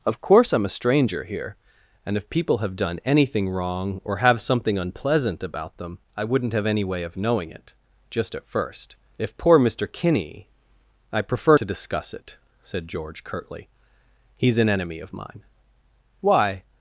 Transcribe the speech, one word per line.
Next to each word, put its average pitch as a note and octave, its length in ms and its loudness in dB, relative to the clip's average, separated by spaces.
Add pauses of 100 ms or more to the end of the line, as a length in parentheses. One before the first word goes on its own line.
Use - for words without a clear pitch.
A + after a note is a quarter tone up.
"Of A2+ 160 -2
course A3+ 300 6
I'm A2+ 140 2
a - 140 -6
stranger A#2+ 460 2
here, F2+ 320 -8 (480)
and G2+ 120 -4
if - 120 -8
people D#3 300 0
have G2 160 -4
done F2 300 -2
anything C3 440 2
wrong F#2 540 -4
or G2 140 -4
have A#2+ 240 4
something A2+ 380 0
unpleasant A2 640 -2
about D#2+ 340 -8
them, F2 220 -10 (180)
I G#2 60 -4
wouldn't A#2+ 300 -2
have G#2 120 0
any G#2+ 180 0
way F#2 200 -4
of E2+ 140 -8
knowing G2 340 -2
it, - 220 -20 (360)
just - 240 -4
at - 120 -10
first. - 500 -6 (240)
If - 180 -6
poor E3 220 8
Mister A2+ 260 2
Kinney," G2+ 640 -2 (680)
"I A2 80 0
prefer D3 380 4
to G2 140 0
discuss - 400 -6
it," - 280 -16 (240)
said E2+ 240 -8
George E2 360 -10
curtly. - 460 -12 (680)
"He's B2 220 2
an A2 120 4
enemy F2 300 -2
of D#2+ 140 -12
mine." - 300 -14 (760)
"Why?" A2 420 2 (180)